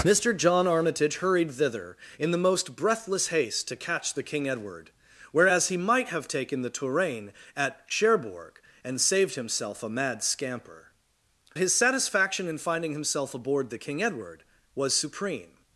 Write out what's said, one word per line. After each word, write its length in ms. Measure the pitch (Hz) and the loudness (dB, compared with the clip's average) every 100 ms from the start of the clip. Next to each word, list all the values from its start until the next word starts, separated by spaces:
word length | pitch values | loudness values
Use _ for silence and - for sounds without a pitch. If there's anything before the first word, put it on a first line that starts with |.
Mister 300 | 170 208 240 | 4 4 2
John 320 | 185 160 180 | 2 4 4
Armitage 520 | 180 165 165 - 151 - | 4 4 2 2 0 2
hurried 340 | 185 180 165 | 0 2 0
thither 440 | 123 147 110 87 - - - | 0 0 0 -10 -16 -20 -4
in 140 | 156 | 0
the 60 | 175 | 2
most 380 | 185 185 - | 4 2 -2
breathless 520 | 127 185 226 - 190 - | -2 0 0 -2 -2 0
haste 400 | 165 113 - - | 0 0 -2 -6
to 80 | |
catch 400 | 127 - 160 - | -8 -4 -4 -4
the 80 | 143 | -6
King 260 | - 151 139 | -4 -4 -2
Edward, 400 | 127 104 85 82 _ _ - - | -4 -6 -12 -18 _ _ -20 -2
whereas 360 | 151 185 180 - | 4 6 6 2
he 100 | 180 | 0
might 300 | 190 247 247 | 2 2 2
have 200 | 165 - | -4 -2
taken 360 | 143 127 135 | -4 -2 -4
the 80 | 123 | -4
Touraine 600 | - 135 143 185 117 101 - - | -4 -2 0 0 -4 -10 -18 -12
at 260 | - 135 - | -2 -2 -4
Cherbourg 760 | - - 214 214 117 87 82 - _ _ | -8 2 4 4 0 -12 -16 -20 _ _
and 160 | 127 127 | -8 0
saved 360 | - 190 185 | 2 4 2
himself 480 | 139 113 - 107 101 | -2 -4 -4 -4 -6
a 60 | 113 | -6
mad 340 | 117 135 113 | -2 -2 -2
scamper; 680 | - - 131 120 - 80 - _ _ _ _ _ _ 156 | -2 -2 -4 -6 -10 -20 -20 _ _ _ _ _ _ -2
his 160 | 185 | 0
satisfaction 760 | - 240 262 - 202 190 - 180 | 4 4 2 0 2 2 0 -4
in 80 | 151 | -4
finding 340 | 175 165 165 | -4 -2 -2
himself 420 | 147 147 156 135 | -4 -2 -2 -4
aboard 360 | 127 120 139 123 | -6 -2 0 0
the 100 | 117 | -6
King 240 | - 147 | -6 -2
Edward 400 | 226 139 90 80 _ _ _ | -2 -4 -12 -16 _ _ _
was 180 | - 139 | -4 0
supreme. 640 | - 151 - 196 131 85 _ _ | 0 -2 -6 -6 -6 -10 _ _